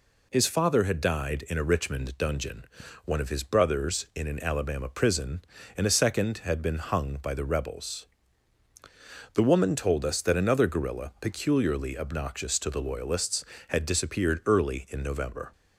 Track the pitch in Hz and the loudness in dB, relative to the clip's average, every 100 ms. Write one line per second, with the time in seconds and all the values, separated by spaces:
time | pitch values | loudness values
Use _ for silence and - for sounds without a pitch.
0 | _ _ _ 131 - - 170 139 95 82 | _ _ _ 2 2 2 4 4 4 2
1 | 90 78 71 73 - 80 73 85 - 69 | 0 0 -2 -4 -2 -2 2 2 2 -4
2 | 65 - 78 73 - - - - - - | -6 -2 -2 -2 -6 -10 -18 -20 -20 -14
3 | - 78 69 71 69 107 87 71 76 - | -4 -2 -2 -6 2 4 4 4 0 -4
4 | - - 76 71 82 73 71 69 65 - | -6 -6 -6 -4 -2 -2 -2 -4 -6 2
5 | 123 80 65 85 - - - - 104 - | 2 2 -4 -8 -10 -20 -12 -2 2 4
6 | 120 110 107 110 90 80 82 80 - 95 | 4 2 0 -2 -2 -2 0 -4 -2 -2
7 | 69 69 71 67 67 80 - - - - | -2 -6 -4 -4 0 -2 -2 -10 -10 -12
8 | - _ _ _ _ _ _ _ - - | -14 _ _ _ _ _ _ _ -20 -20
9 | - - - - 117 175 190 151 98 80 | -20 -20 -2 4 6 6 6 2 2 2
10 | 76 - - 87 101 131 104 80 65 62 | 0 -2 2 2 4 4 2 2 -4 -6
11 | 69 _ 113 - 147 143 95 69 65 65 | -10 _ -8 -4 0 2 2 0 -4 -6
12 | 73 78 69 - 71 - - 73 67 62 | -4 -4 -6 -8 -4 -4 -2 -4 -4 -6
13 | 64 87 - - - - - 80 76 87 | -2 -2 -2 -6 -8 -20 -4 -2 0 -2
14 | - - 85 78 - 104 71 65 65 71 | -2 0 0 2 4 4 4 -4 -8 -6
15 | 69 71 65 - - _ _ | -4 -4 -6 -8 -12 _ _